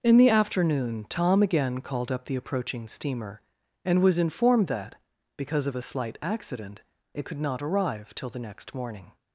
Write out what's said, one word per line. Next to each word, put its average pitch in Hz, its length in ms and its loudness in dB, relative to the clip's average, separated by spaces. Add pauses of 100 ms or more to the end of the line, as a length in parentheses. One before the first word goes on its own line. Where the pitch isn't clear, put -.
In 233 140 8
the 247 140 8
afternoon, 147 800 2
Tom 180 340 4
again 135 380 0
called 123 280 -4
up 127 160 -4
the 135 120 -4
approaching 123 500 -6
steamer, 113 540 -6 (420)
and 180 180 4
was 185 160 4
informed 208 500 2
that, 110 280 -6 (400)
because 143 320 -2
of 127 80 -4
a 127 60 -4
slight 120 420 -6
accident, 117 640 -8 (320)
it 143 100 -6
could 143 140 -8
not 143 240 -4
arrive 147 520 -4
till 131 140 -6
the 117 100 -8
next 110 360 -10
morning. 110 400 -8 (200)